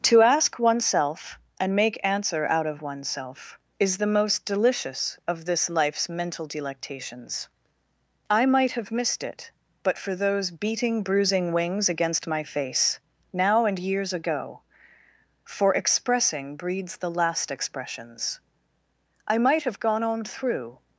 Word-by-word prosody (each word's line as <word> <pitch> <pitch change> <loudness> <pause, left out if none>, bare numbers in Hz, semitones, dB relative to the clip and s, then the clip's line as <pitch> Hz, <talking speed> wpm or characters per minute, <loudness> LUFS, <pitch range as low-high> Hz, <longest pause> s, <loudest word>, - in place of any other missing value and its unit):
To 230 -1 +9
ask 280 +7 +5
oneself 230 -10 +2 0.2
and 190 +1 0
make 210 +1 +2
answer 195 -6 0
out 160 -1 +1
of 155 -1 -5
oneself 140 -2 -7 0.2
is 195 -2 +2
the 210 - 0
most 210 0 +2
delicious 205 - 0
of 165 -2 -3
this 175 -1 +2
life's 155 -2 +1
mental 170 -2 -5
delectations. 135 -4 -7 0.8
I 220 +4 +5
might 265 -1 +4
have 230 -3 -6
missed 240 +1 0
it 460 - -10 0.3
but - - +1
for 195 -2 -4
those 200 -1 0
beating 220 +4 -2
bruising 190 -2 +2
wings 175 +4 +1
against 165 -1 0
my 155 -1 -2
face, 140 -3 +1 0.4
now 205 +5 +4
and 200 -3 0
years 190 +1 -2
ago: 165 -2 -4 0.8
for 195 -1 +2
expressing 155 - +2
breeds 180 +3 -5
the 180 - -5
last 170 -3 0
Expressions. 120 -4 -5 0.9
I 215 +1 +2
might 280 +6 +4
have 245 -7 -4
gone 220 0 +1
on 225 0 -1
through 130 - -5
190 Hz, 135 wpm, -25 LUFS, 155-220 Hz, 0.9 s, To